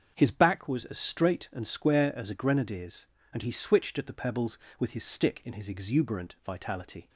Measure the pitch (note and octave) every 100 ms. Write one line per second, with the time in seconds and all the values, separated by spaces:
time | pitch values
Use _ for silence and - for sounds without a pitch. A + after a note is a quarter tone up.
0 | _ - C#3+ - E3+ F#3+ - B2 - -
1 | - - E3+ F3 - B2 A2+ - D3+ D3
2 | C#3+ B2 G2+ G2+ C3+ C#3 A2+ F#2+ F2 -
3 | - _ _ A#2 A2 - - G3+ - -
4 | C3 - B2+ A#2 A#2 - - - A#2+ A#2
5 | - - D#3+ - B2 G#2 G#2+ G2 F#2+ C#3
6 | C3+ G2+ F2+ - - F#2 - F#2+ F2+ F2+
7 | -